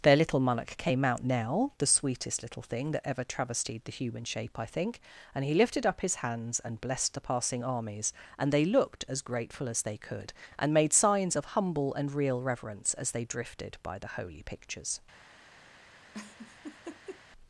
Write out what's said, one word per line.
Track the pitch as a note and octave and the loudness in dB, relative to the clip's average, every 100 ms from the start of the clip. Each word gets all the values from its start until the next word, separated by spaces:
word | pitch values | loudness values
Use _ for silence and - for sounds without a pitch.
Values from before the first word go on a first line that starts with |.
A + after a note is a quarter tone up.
Their | D3+ | 10
little | C#3+ D#3+ C#3+ | 8 8 4
monarch | B2+ A#2+ - - | 4 2 -4 -4
came | - C3 | 0 2
out | C3+ A#2 | 2 2
now, | B2+ B2+ A2+ E3 C#4 _ | 0 0 2 0 0 _
the | |
sweetest | C#3+ - C#3 A#2+ - - | 4 4 2 -2 -4 -4
little | A#2 - | -6 -12
thing | - A#2+ D3 | -6 -4 -2
that | D3 C#3+ | -2 -2
ever | B2+ | -4
travestied | B2 - C3 A#2+ - A2+ | -4 -4 -2 -2 -4 -6
the | - | -10
human | - B2 A#2 | -6 -6 -4
shape | A#2 A2+ A2 - | -6 -6 -6 -8
I | |
think, | A2+ D3+ G3 - - - - | -4 -2 -2 -4 -18 -20 -8
and | C3+ | -4
he | C#3 | 2
lifted | D#3+ A#3 D4 | 6 4 4
up | A#3 - | 0 0
his | F3+ | -4
hands | - A#2+ A#2 A2+ A#2 | -2 -2 -4 -4 -4
and | A#2 A2+ | -4 -6
blessed | B2 C3 - | -4 -2 -2
the | - | -4
passing | - B2+ - B2+ | -2 0 0 -2
armies, | A#2+ B2 A2 G#2 A2 - - - | -2 -2 -4 -4 -4 -6 -18 0
and | C#3 | 4
they | C#3+ | 4
looked | D#3+ B3+ - - - | 6 4 2 -4 -6
as | C3 | -6
grateful | - A#2+ A#2 - C3 | -4 -4 -4 -6 -4
as | A2+ | -2
they | A2 G#2 | -4 -8
could, | - G#2+ G#2 - - - | -8 -10 -10 -16 -16 -2
and | C#3+ | 4
made | D#3 D#3 | 4 6
signs | - G#3 G3+ F#3 | 6 6 4 2
of | D3 | -2
humble | - A3+ F#3 D3+ C#3 | 0 0 0 0 -2
and | - C#3+ | -2 -2
real | C#3+ C#3 B2 | 0 0 0
reverence | C3 A#2+ A#2 G2 - | -2 -4 -6 -4 -4
as | - - | -2 -4
they | A#2 | -4
drifted | A#2+ A#2+ A#2 - G2 - | -4 -6 -8 -8 -12 -10
by | E2 F#2 | -8 -8
the | - - | -8 -8
holy | F2+ - | -8 -10
pictures. | - - - - - - - - - - - - - - - - - G#3+ G#3 - A3+ - D#4 - E4+ - - F#4 - - | -12 -12 -10 -10 -6 -8 -10 -20 -20 -20 -20 -20 -20 -20 -20 -20 -18 -16 -16 -20 -20 -16 -18 -14 -16 -14 -16 -16 -18 -20